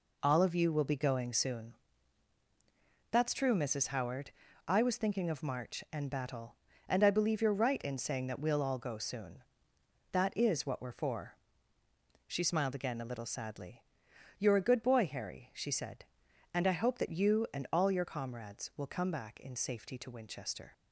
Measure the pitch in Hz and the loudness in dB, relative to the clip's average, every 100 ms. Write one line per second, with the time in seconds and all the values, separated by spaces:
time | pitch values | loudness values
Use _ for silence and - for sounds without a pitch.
0 | _ _ 143 156 180 175 170 151 143 143 | _ _ 4 6 6 4 2 2 2 2
1 | 143 131 123 120 131 117 113 - _ _ | 2 2 0 -2 -2 -4 -8 -18 _ _
2 | _ _ _ _ _ _ _ _ _ _ | _ _ _ _ _ _ _ _ _ _
3 | _ 240 240 - 269 202 143 143 - 135 | _ 0 2 0 2 2 0 -2 -2 -2
4 | 123 127 143 _ - - - 190 247 - | -2 -4 -8 _ -20 -16 0 2 2 0
5 | 214 196 175 151 151 127 117 - - 156 | -2 0 -2 -2 -4 -4 -6 -12 -8 -6
6 | 143 135 127 120 113 _ _ _ - 190 | -4 -4 -6 -8 -12 _ _ _ -2 6
7 | 202 202 214 214 220 196 240 277 143 135 | 6 6 2 2 2 4 2 0 -4 -4
8 | - 131 127 127 156 147 135 131 123 110 | -2 -2 -2 -2 0 2 0 -2 -4 -6
9 | - 117 87 87 _ _ _ _ _ _ | -6 -8 -10 -16 _ _ _ _ _ _
10 | _ 185 190 - 233 156 - 123 123 - | _ 0 0 2 2 2 -2 -4 -6 -4
11 | 147 113 - - _ _ _ _ _ _ | -2 -2 -6 -16 _ _ _ _ _ _
12 | _ _ _ - 170 165 139 131 131 117 | _ _ _ -4 -2 0 -2 -2 -4 -4
13 | 117 123 117 - 110 107 92 113 _ _ | -4 -6 -6 -6 -8 -8 -12 -14 _ _
14 | _ - - _ 208 202 185 247 247 262 | _ -20 -20 _ 4 6 6 4 6 4
15 | 175 139 101 67 120 - 143 135 110 98 | 4 -2 -6 -10 -14 -10 -6 -4 -6 -10
16 | - _ _ _ _ 175 185 165 226 247 | -18 _ _ _ _ 0 0 2 0 0
17 | - 165 202 214 226 135 - 170 196 185 | -4 2 4 4 0 -4 0 2 2 2
18 | 175 156 135 120 104 - - - 139 - | -2 -4 -6 -8 -12 -12 -12 -8 -6 -2
19 | 185 156 110 - - 123 - 117 - 127 | -2 -2 -8 -12 -10 -6 -6 -6 -8 -10
20 | - 117 110 - 95 - - _ _ | -10 -12 -10 -10 -8 -8 -12 _ _